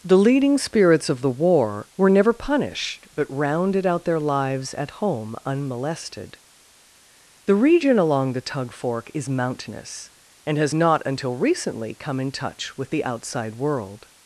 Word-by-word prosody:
The 185 0 +6
leading 275 +7 +6
spirits 180 - +4
of 140 -6 -1
the 140 - +1
war 125 - +2
were 195 0 +5
never 200 +4 +6
punished, 285 +5 -3
but 150 -1 -3
rounded 165 +8 0
out 175 -2 0
their 165 -2 +1
lives 135 -3 -2
at 145 +1 -7
home 115 - -4
unmolested. 135 +3 -7 1.1
The 200 - +5
region 275 +2 +5
along 140 -6 +2
the 130 - -5
Tug 130 -1 -6
Fork 120 -2 -6
is 145 -3 -6
mountainous, 125 -1 -6 0.3
and 150 0 -2
has 150 0 +1
not 160 -1 +3
until 135 -2 -4
recently 205 - -2
come 135 -3 -6
in 135 +1 -4
touch - - -7
with 135 +3 -9
the 155 -3 -1
outside 115 -2 -6
world. 120 -7 -5
145 Hz, 155 wpm, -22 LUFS, 130-185 Hz, 1.1 s, The